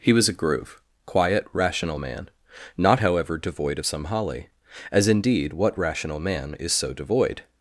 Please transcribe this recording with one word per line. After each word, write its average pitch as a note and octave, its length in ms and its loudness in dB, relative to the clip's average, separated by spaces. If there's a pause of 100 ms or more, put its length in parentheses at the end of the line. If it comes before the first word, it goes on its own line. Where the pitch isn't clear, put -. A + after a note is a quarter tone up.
He B2 100 6
was A2+ 140 4
a G#2+ 60 0
groove, D#2 460 -2 (260)
quiet, F#2 480 2
rational F2+ 460 -2
man, C2 320 -8 (480)
not F#2+ 240 4
however F2 360 0
devoid D2+ 420 -4
of D#2 80 -6
some D2+ 200 -4
holly; D#2+ 440 -6 (420)
as G2+ 180 4
indeed G2+ 460 2
what F#2+ 220 0
rational D#2 420 -4
man D2+ 400 -4
is E2+ 120 -6
so - 220 -2
devoid? E2 480 -2 (200)